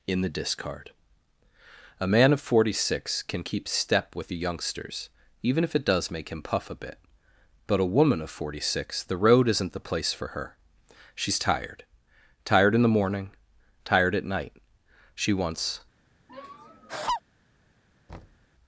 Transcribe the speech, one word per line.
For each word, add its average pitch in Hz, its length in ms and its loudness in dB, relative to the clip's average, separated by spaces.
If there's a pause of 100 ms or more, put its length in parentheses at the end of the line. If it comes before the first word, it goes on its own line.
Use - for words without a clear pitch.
In 92 140 0
the 92 80 -2
discard. 73 640 -8 (1080)
A 95 80 -2
man 120 260 6
of 143 80 0
forty 110 320 4
six - 480 -2
can - 220 -8
keep - 240 -6
step - 480 -2
with 85 140 -8
the 90 60 -4
youngsters, - 760 -6 (340)
even 135 200 0
if 165 120 -6
it 143 100 0
does 92 260 0
make 80 180 -8
him 80 120 -8
puff - 300 -4
a - 40 -10
bit. - 220 -16 (720)
But 101 120 2
a 95 60 4
woman 110 340 2
of 78 120 -10
forty 76 280 -8
six - 440 -4
the 95 140 -4
road 120 300 6
isn't 98 260 0
the 95 60 -8
place - 320 -4
for - 180 -8
her. - 280 -10 (560)
She's - 260 -4
tired. - 440 -2 (600)
Tired 101 280 6
in 117 80 4
the 120 60 6
morning; 98 420 2 (560)
tired 92 300 4
at 95 100 -2
night. 92 280 -6 (600)
She - 200 0
wants 87 480 -2 (2750)